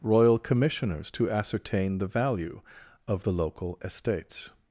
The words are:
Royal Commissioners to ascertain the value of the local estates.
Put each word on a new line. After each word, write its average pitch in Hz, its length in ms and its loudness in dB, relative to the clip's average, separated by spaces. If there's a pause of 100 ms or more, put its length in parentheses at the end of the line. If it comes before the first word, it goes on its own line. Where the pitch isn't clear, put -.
Royal 113 380 6
Commissioners 120 720 -2
to - 180 0
ascertain 98 680 -2
the 95 80 -2
value 95 540 -2 (460)
of 98 200 -2
the 98 100 0
local 87 480 -4
estates. - 720 -6 (200)